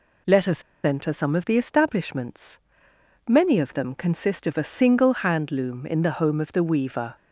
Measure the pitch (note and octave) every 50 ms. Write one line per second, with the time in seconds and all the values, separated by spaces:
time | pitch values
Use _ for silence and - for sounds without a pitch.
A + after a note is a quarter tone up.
0 | _ _ _ _ _ - F#3+ G3 F#3 F#3+ E3 - - _ _ _ - D3+ C#3 C#3
1 | - D#3+ D3 - D3+ C#3+ D3+ F3+ F3 - A3+ A#3+ A#3+ - - D4+ D#4 D4+ - F#3+
2 | - - - C3+ A#2+ A#2+ _ - - - - _ _ _ _ _ _ _ _ _
3 | _ _ _ _ _ - A3+ D4 F4+ F#4 C4+ F3 C#3+ - - D3 B2+ B2 B2+ -
4 | - F3 E3+ - - G3+ F#3+ - - E3 - - G3+ - - - B3+ B3 B3 B3
5 | C4 C4 B3 - - F#3 E3 D#3+ D3+ - D3 C3 B2+ B2+ B2 B2 C3+ - - D#3
6 | E3 E3+ - - E3 D3+ D3+ D3+ D#3 - - F#3 E3+ E3 E3 C#3+ C3+ C3 - B2+
7 | A#2 A2+ - _ _ _